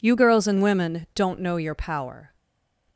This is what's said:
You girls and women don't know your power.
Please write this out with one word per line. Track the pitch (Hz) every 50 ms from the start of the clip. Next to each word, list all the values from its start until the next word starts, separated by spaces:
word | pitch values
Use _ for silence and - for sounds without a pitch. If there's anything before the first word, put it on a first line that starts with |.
| -
You | 220
girls | 247 233 254 233 226 220 190
and | 208 202 190
women | 196 208 202 185 175 165 165 170 160 _
don't | _ - 202 185 180 -
know | 185 180 175
your | 170 160 156 151
power. | - - - 160 147 131 127 - - 151 143 _ _ _ _ _ _ _ _ _ _ _ _ _